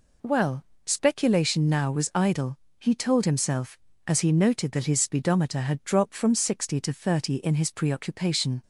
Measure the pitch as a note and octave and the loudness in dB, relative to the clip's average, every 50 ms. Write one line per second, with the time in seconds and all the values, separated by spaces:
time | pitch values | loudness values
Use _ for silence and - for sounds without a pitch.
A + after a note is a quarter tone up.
0 | _ _ _ _ - A#3+ C#4+ C4 G3 C#3+ C3 C#3 - _ - - _ - - - | _ _ _ _ -4 -2 0 2 2 0 -2 -6 -10 _ -20 -16 _ -6 -4 2
1 | - C#4+ D4+ - - B3 G#3 F3 D#3 - - D#3+ D3+ D3+ D3+ D3 C#3+ C3+ C3+ D3 | 2 0 2 2 2 4 4 4 2 2 2 2 2 2 2 2 0 0 -2 -2
2 | D#3 - - F3+ F#3+ G3+ F3 D3 C3+ B2+ C#3 _ - - _ _ - A#3 A#3 - | -4 -2 0 0 0 2 0 0 -2 -4 -6 _ -16 -20 _ _ -2 -2 0 0
3 | - B3 C4 B3 G#3+ E3+ D3 C3 - - C#3 C3 B2+ - - _ - - - _ | 0 0 0 2 2 2 0 0 0 -2 -2 -2 -4 -6 -12 _ -20 -20 -20 _
4 | _ - D#3+ - - D#3+ D#3 E3 F#3+ A#3 B3 - - C#3+ - D3 C3 D3+ D3 C#3 | _ -2 -2 0 2 2 4 4 4 2 2 0 -4 -4 -4 -2 -2 0 0 0
5 | - - - C#3 C3 F3 F3+ F#3 D#3+ C#3 - C#3 B2+ C#3 D3+ C#3+ _ - G3 G3 | 0 -2 -2 -2 0 0 2 2 0 -2 -2 -4 -2 -2 -4 -4 _ 0 2 2
6 | G3 _ - - - A3+ A#3 - - - F#3+ - - - D3+ C#3 - - C#3 - | 2 _ -2 -2 0 0 2 2 0 -2 -4 -6 -4 -4 -4 -4 -2 -4 -8 -4
7 | - F#3+ F3 D#3 - - C3+ C3 - D#3+ D3+ D3 D#3 - _ - D#3+ D3 C#3 C3+ | -2 0 0 0 0 -2 -4 -2 0 0 0 0 0 -2 _ -2 -2 -2 -2 -2
8 | - - - - F#3 F3+ D#3+ - - C3 B2+ B2+ _ | -6 -10 -8 -4 -4 -2 -2 0 -2 -2 -4 -4 _